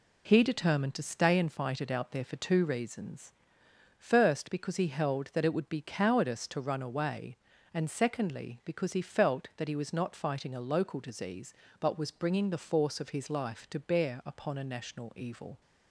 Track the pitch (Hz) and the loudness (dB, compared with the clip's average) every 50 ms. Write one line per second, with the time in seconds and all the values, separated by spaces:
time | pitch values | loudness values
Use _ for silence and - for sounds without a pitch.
0 | _ _ _ _ _ - 208 226 240 262 240 - - 170 151 143 135 139 - - | _ _ _ _ _ 8 8 8 8 6 2 2 2 4 4 4 0 -2 -4 -6
1 | 151 - - - 175 165 175 185 175 156 - - 139 135 131 - 143 127 131 123 | -8 -8 0 4 6 6 6 6 4 0 -2 -2 -2 -2 -2 -4 -4 -2 -2 -2
2 | 127 - - 135 127 - - 131 - - 185 185 180 151 131 120 120 110 - - | -2 -4 -6 -6 -6 -6 -8 -10 0 4 4 4 4 2 0 -4 -4 -8 -8 -12
3 | - - - - - - _ _ _ _ _ _ _ _ _ _ _ _ _ _ | -10 -10 -12 -14 -16 -20 _ _ _ _ _ _ _ _ _ _ _ _ _ _
4 | - - 233 240 233 170 143 - - - - 180 - - 175 - 185 160 131 151 | 0 4 6 8 8 6 4 2 -4 -6 -6 -4 -4 -4 0 0 0 0 2 0
5 | 156 143 135 135 139 - _ 165 151 160 156 165 147 _ 160 151 - - - - | 2 2 2 0 -2 -2 _ 2 2 2 2 0 -4 _ -6 -6 -6 -8 -2 2
6 | 196 214 247 247 170 127 117 - - - - 147 127 139 139 131 131 123 117 143 | 2 4 4 4 2 0 -2 -6 -8 -8 -6 -6 -4 -2 -4 -4 -4 -4 -2 -2
7 | 151 147 117 110 - 123 127 _ _ _ _ _ _ _ - 170 160 151 - - | -2 -2 -4 -6 -10 -14 -16 _ _ _ _ _ _ _ -4 -4 -4 -4 0 0
8 | 226 240 - - 220 175 135 123 120 120 120 123 _ - 160 - 196 175 - 185 | 0 0 2 -2 -4 -4 -4 -6 -8 -10 -12 -12 _ -10 -6 -4 -4 -2 -2 -4
9 | 170 - - - 202 151 127 131 - - _ - 160 147 151 147 147 - - 165 | -4 -2 4 4 4 4 4 0 -6 -16 _ -6 -6 -4 -2 -4 -4 -2 -2 -2
10 | 180 - - - - 151 139 139 - 139 127 127 123 127 147 175 190 - - 139 | -2 -2 -4 -4 -4 -4 -4 -4 -6 -8 -8 -8 -4 0 0 0 0 0 -4 -8
11 | - 127 107 - 95 92 92 92 135 - _ _ - - - _ - 151 113 156 | -8 -8 -8 -8 -8 -8 -8 -10 -12 -16 _ _ -20 -20 -10 _ -2 -2 0 0
12 | 151 - _ _ 170 170 180 196 202 196 175 151 - - 170 160 147 147 - - | -6 -6 _ _ -2 0 2 2 0 0 -2 -4 -4 0 2 2 2 2 -2 -6
13 | 147 - - 143 127 - 147 143 135 117 110 - - _ - 151 - - 175 170 | -8 -6 -6 -6 -4 -2 -4 -2 -2 -4 -8 -10 -14 _ -8 -8 -2 0 2 2
14 | 165 135 120 127 _ 147 - - - 156 143 139 135 135 127 120 - - - 143 | 2 0 -4 -8 _ -14 -14 -8 -8 -6 -6 -4 -6 -6 -6 -8 -8 -10 -12 -12
15 | 120 113 - - 131 120 117 - - 95 - - _ _ _ _ _ _ | -12 -12 -10 -10 -10 -10 -10 -10 -12 -14 -14 -16 _ _ _ _ _ _